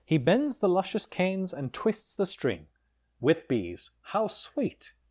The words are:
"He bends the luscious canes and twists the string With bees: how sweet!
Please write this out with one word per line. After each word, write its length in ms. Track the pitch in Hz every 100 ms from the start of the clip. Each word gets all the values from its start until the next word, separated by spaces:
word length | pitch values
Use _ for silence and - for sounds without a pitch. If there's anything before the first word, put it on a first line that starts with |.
"He 120 | _ 160
bends 420 | 123 226 294 240
the 100 | 196
luscious 360 | 185 185 214
canes 480 | - - 185 190 185
and 200 | 135 139
twists 420 | - 226 214 -
the 120 | -
string 420 | 190 - 131 85 76 _ _ _ _ _
With 280 | 123 165 -
bees: 440 | 120 87 87 - _
how 260 | - 202 220
sweet! 680 | - - - 226 - - _ _